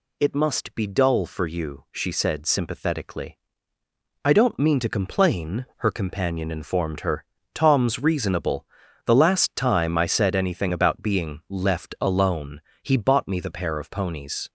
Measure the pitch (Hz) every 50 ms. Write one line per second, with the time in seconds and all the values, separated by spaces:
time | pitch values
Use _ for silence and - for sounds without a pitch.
0 | _ _ _ _ 147 143 - 143 156 151 - - - - _ - 110 101 95 131
1 | 131 135 131 107 87 78 - - 90 80 82 85 82 73 69 69 _ _ _ -
2 | - 90 85 - - 95 78 76 76 - - - 90 - 85 _ - 90 82 -
3 | 71 - - 80 71 73 - _ _ _ _ _ _ _ _ _ _ _ _ _
4 | _ _ _ _ _ 143 147 196 240 247 - - 143 156 151 131 - 110 - 104
5 | 95 - - - 196 175 113 87 80 78 90 120 127 _ _ _ - 110 - -
6 | 98 90 - 98 92 87 85 82 80 80 80 78 76 - - 90 85 80 78 71
7 | - 87 78 73 _ _ _ _ _ _ _ - 160 156 147 135 123 117 - -
8 | 127 160 165 139 110 101 92 85 - 78 71 67 _ _ _ - - _ _ _
9 | _ - 117 127 151 180 190 175 - - _ - 135 127 104 87 82 82 82 82
10 | 85 87 - - 110 95 87 95 92 92 87 - 101 90 90 82 90 85 - -
11 | - 110 101 92 82 78 76 78 _ _ 98 95 92 98 90 87 - _ - _
12 | - 98 92 95 95 95 90 78 73 71 73 76 _ _ _ _ _ - 135 123
13 | 98 131 135 135 - - 95 90 82 92 - - 92 82 78 76 73 _ - 101
14 | 98 90 82 73 69 69 - - - -